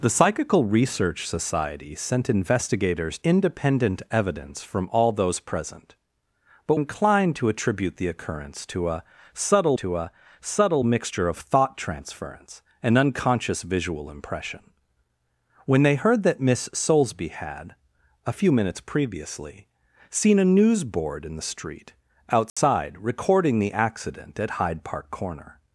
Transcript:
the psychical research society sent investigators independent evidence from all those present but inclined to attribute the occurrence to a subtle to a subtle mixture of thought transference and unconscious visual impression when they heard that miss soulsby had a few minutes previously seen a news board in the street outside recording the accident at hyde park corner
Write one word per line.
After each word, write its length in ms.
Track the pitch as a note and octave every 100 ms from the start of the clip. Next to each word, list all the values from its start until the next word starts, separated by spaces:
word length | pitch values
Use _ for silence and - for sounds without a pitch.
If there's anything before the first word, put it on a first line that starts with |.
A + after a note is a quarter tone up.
the 80 | B2
psychical 560 | - F3 G#3+ D4 F#3+
research 600 | A2 A2 C3 - F#2 D#2+ -
society 640 | E2 - E2 D2+ D2 D2
sent 340 | D#2 - B2+ A#2+
investigators 920 | G#2 F#2 B2 - G#2 F#2+ E2+ D#2+ -
independent 800 | E3 F#3 F3+ - C#3+ C3+ A#2 F2+ -
evidence 540 | A2 F#2+ D#2 C#2+ C#2+
from 260 | - G2+ F#2
all 220 | A2+ A#2
those 260 | G#2 F#2 -
present 560 | - F2 D2+ - _ _ _ _ _ _ _ _ -
but 140 |
inclined 640 | D#3 C#3+ - G#3+ G3+ F#3 -
to 120 | A2+
attribute 480 | A2 - G2+ F#2 -
the 120 | F2+
occurrence 580 | E2 - D#2 C#2+ B1+ -
to 220 | F#2+ E2+
a 160 | D#2+ - _ -
subtle 440 | - - G3+ E3
to 220 | B2+ F#2+ F2
a 160 | E2 _ _ _
subtle 420 | - - G#3 D#3
mixture 460 | A#2 A#2 - - F2
of 100 | E2
thought 400 | - C3+ C3+ -
transference 840 | - D#2 C#2 - C#2+ C2+ - - _ _
and 160 | B2 A#2+
unconscious 640 | C#3+ B2 C3 A#2+ - F2+
visual 480 | F2 F#2 E2 D2+ D2
impression 600 | D2 - E2 - - _ _ _ _ _ _ _ _ _ _
when 200 | - C3+
they 120 | C#3+ C#3
heard 260 | G#3+ A#3+
that 220 | F#3 - C3
miss 220 | B2 -
soulsby 560 | - - D#3 B2 - D#2+
had 440 | - D#2 D2 D#2 - _ _ _ _ -
a 80 |
few 180 | - G3
minutes 300 | B2+ F#2+ -
previously 840 | - D3+ C3+ F2 D2+ - D2 - _ _ _ _ _
seen 280 | - G#3+ G3
a 60 |
news 400 | F#3 F#3 A3 A3
board 400 | C3 F2+ D#2 D2
in 120 | D2+ D#2+
the 140 | -
street 440 | - E2 D2+ - _ _ _ -
outside 680 | A#2 A2 - D3 G#2 D2 D#2+
recording 600 | G#2+ A2 - F#3+ E3+ A2+
the 140 | G2+
accident 680 | G2 A2+ - - - - -
at 220 | G#2+ -
hyde 240 | F2+ D#2+
park 260 | - - -
corner 500 | - G2 D2+ - - _